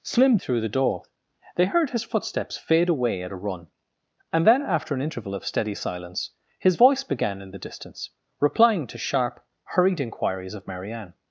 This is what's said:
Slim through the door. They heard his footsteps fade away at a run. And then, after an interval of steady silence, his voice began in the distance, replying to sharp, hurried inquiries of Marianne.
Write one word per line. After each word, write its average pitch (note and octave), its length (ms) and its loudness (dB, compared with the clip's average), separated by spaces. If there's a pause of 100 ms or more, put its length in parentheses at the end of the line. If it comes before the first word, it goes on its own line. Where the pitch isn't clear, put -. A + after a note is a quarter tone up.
Slim B3+ 380 4
through A#2+ 200 0
the A2 60 -2
door. A2+ 360 0 (520)
They F3+ 100 4
heard D#4+ 240 0
his A#3+ 140 -2
footsteps - 540 -4
fade E3+ 320 2
away A#2+ 320 0
at F2+ 100 -6
a F#2+ 40 -6
run. F#2 320 -6 (640)
And E3 140 2
then, B3+ 160 6
after F#3 320 -2
an C3 80 -2
interval G#2+ 340 -4
of F#2 100 -6
steady G#2+ 280 -2
silence, F2+ 580 -6 (260)
his F#3 180 2
voice B3+ 300 6
began G2+ 380 -2
in F#2+ 80 -10
the F#2+ 80 -8
distance, - 520 -12 (300)
replying F#3+ 480 2
to A#2 100 -14
sharp, - 420 -2 (240)
hurried F3+ 360 2
inquiries F#2+ 540 -4
of G2+ 120 -10
Marianne. G2 480 -8 (160)